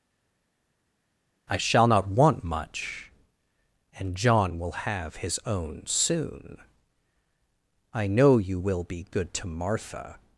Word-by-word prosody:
I - - -1
shall 115 0 +5
not 100 -4 +4
want 120 - +4
much, 80 -3 -7 0.9
and 95 -1 -7
John 100 -6 +3
will 85 -1 -7
have - - -6
his - - -3
own 85 -7 -6
soon. - - -1 1.3
I 105 -2 -3
know 125 +5 +6
you 95 -2 -4
will 90 -1 -3
be 85 -1 -11
good - - -5
to 95 +4 -5
Martha!" 90 +6 -7
95 Hz, 115 wpm, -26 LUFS, 85-110 Hz, 1.3 s, know